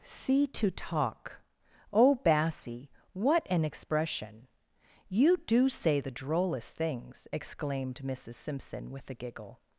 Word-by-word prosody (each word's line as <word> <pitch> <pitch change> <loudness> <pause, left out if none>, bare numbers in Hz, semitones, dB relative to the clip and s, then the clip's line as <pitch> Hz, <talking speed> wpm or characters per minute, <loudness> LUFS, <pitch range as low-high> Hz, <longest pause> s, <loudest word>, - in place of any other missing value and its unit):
"See 275 +2 +3
to 215 -7 0
talk! 150 -9 -4 0.5
Oh, 250 +7 +8
Bassy, 150 - +1 0.2
what 285 - +2
an 175 -3 +2
expression! 145 -7 -3 0.6
You 285 - +5
do 245 +4 +5
say 160 - +2
the 135 -1 -5
drollest 150 0 -2
things!" 130 -6 -5
exclaimed 135 -4 -4
Missus 130 -3 -5
Simpson 140 -2 -5
with 135 0 -12
a - - -5
giggle. 115 -4 -11
155 Hz, 125 wpm, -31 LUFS, 130-200 Hz, 0.6 s, Oh